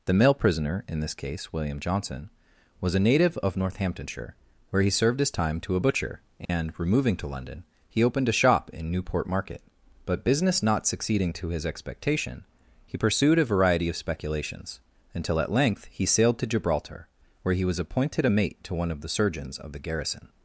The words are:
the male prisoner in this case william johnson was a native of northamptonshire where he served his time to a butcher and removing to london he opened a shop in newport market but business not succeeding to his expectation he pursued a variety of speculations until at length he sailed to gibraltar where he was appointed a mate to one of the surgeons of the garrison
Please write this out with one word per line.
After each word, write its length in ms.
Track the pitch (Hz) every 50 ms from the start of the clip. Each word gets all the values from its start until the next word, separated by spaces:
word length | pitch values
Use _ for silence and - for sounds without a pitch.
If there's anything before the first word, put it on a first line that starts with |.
| _
the 80 | - 92
male 200 | 98 117 139 139
prisoner 500 | - - 104 82 78 76 73 85 98 -
in 120 | - 82 78
this 140 | 78 78 -
case 400 | - - 69 71 - - - -
william 260 | 80 76 73 71 71
johnson 520 | - 87 90 101 101 - 67 64 76 - _ _ _ _ _ _ _ _ _ _
was 160 | - 90 82
a 40 | 95
native 380 | 98 113 131 156 175 175 - -
of 160 | - 98 87
northamptonshire 800 | 95 95 95 - - 98 92 87 - 78 - - 64 58 - - _ _ _ _ _ _ _
where 100 | - 98
he 80 | 98 101
served 300 | 95 - 110 117 123 135
his 100 | 143 -
time 300 | - - 85 78 78 85
to 140 | - - 92
a 40 |
butcher 440 | 92 90 135 - - - - - - _ _ _ _
and 320 | - - 87 85 80 80 - -
removing 380 | 85 87 104 135 135 123 90
to 100 | 78 -
london 360 | 71 69 65 64 64 67 80 - _ _ _ _ _
he 140 | - 110 113
opened 260 | 123 - 135 135 120
a 80 | 107
shop 320 | - - 131 113 80 - -
in 180 | - 76 80 80
newport 380 | 87 90 90 - - 85 -
market 340 | - 92 98 95 - - - _ _ _ _ _ - - _ -
but 180 | - 90 87 -
business 380 | 113 135 151 180 190 175 -
not 260 | - 110 107 90 -
succeeding 460 | - - - - - 110 98 95 87 82
to 140 | - -
his 180 | 82 85 80 76
expectation 800 | 80 76 - - 73 - _ - 147 151 151 - - 64 - - _ _ _ _ _ _ - _
he 100 | _ -
pursued 460 | - - 107 - - 139 151 165 165
a 60 | 151
variety 440 | 117 104 92 95 92 87 82 85 82
of 60 | 82
speculations 840 | - - - 80 - - 76 78 76 71 - - - 95 - - - _ _ _ _ _ _ -
until 240 | 123 117 - - -
at 120 | - -
length 360 | 98 120 147 120 98 - - -
he 160 | - - 98
sailed 320 | - - - 113 120 117
to 80 | - -
gibraltar 600 | 110 113 110 - 87 78 73 - - - - - _ _ _ _ _ _ _
where 140 | _ 92 90
he 100 | 92 92
was 140 | 90 85 85
appointed 440 | 85 _ - 131 131 151 - - 139
a 60 |
mate 340 | 123 101 104 101 76 - _ -
to 100 | - 92
one 180 | 85 87 85
of 80 | 80 73
the 80 | 71
surgeons 500 | 82 - - 107 101 76 76 69 67 69
of 140 | - - 73
the 80 | 69 73
garrison 480 | 73 80 80 78 - - - - - - _ _